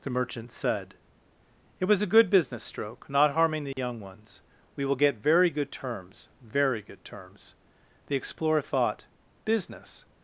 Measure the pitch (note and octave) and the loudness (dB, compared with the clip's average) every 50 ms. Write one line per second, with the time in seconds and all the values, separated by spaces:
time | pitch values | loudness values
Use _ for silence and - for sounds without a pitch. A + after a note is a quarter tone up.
0 | - C3+ B2 B2+ B2 - - A#2 A2 A#2 - - - B2+ A2+ G2+ G2 F#2+ - _ | -4 -2 -2 -2 -2 -2 -4 -10 -6 -6 -6 -2 0 0 0 -2 -6 -10 -18 _
1 | _ _ _ _ _ _ _ _ _ _ _ _ _ _ _ _ F#3 F3+ G#3+ F3+ | _ _ _ _ _ _ _ _ _ _ _ _ _ _ _ _ 2 2 2 2
2 | G#3 F3 F#3 A3+ A3 F3+ G3+ F#3 D3+ - C3 G#2+ - - - - G#2+ G#2+ B2 - | 2 6 6 6 6 8 4 4 4 2 -6 -6 -6 -6 -6 -6 -8 -8 -8 -12
3 | - - C#3 C#3+ D3 D3+ C#3 D#3+ E3 D#3+ D#3 D#3 D3 C#3 C3 C3+ B2+ B2 A#2+ A2+ | -12 -2 2 4 4 4 4 2 2 2 0 -4 -4 -6 -4 -4 -4 -4 -4 -6
4 | G2+ F#2+ F#2+ G2+ A2 - - - _ _ _ _ _ _ _ - C#3 C3+ C#3 B2+ | -8 -12 -12 -14 -16 -16 -18 -18 _ _ _ _ _ _ _ -4 0 0 2 4
5 | C#3+ C#3+ B2+ G#2+ A2 D3 D#3+ F3 F3+ E3+ C#3 D3 C#3+ - - - - B2+ A#2 G2 | 2 2 2 0 0 2 4 4 4 2 0 -2 -4 -4 -6 -8 -6 -6 -6 -6
6 | F#2 F2+ - - - _ _ _ B2 A2 G#2+ C#3 C#3+ C3+ B2 G#2+ G#2 - G2+ - | -8 -12 -16 -18 -18 _ _ _ -20 -4 0 0 2 2 0 -2 -6 -10 -18 -16
7 | _ - A#2+ G2+ F#2 F#2 G2+ - - - - _ _ _ _ _ _ _ _ _ | _ -14 -12 -12 -12 -14 -16 -16 -16 -16 -16 _ _ _ _ _ _ _ _ _
8 | _ - C#3+ C3 - - - - D#3+ D#3 D#3 D3+ - - - C3+ A#2+ A2 A2 - | _ -2 -2 -2 -2 -4 -6 -2 0 2 2 2 2 0 2 2 2 2 0 -4
9 | - _ _ _ _ _ _ _ _ G#3+ A3 G#3+ - - G#2+ F#2+ - - - - | -14 _ _ _ _ _ _ _ _ 0 0 0 0 -4 -10 -12 -12 -12 -12 -12
10 | - _ _ _ | -14 _ _ _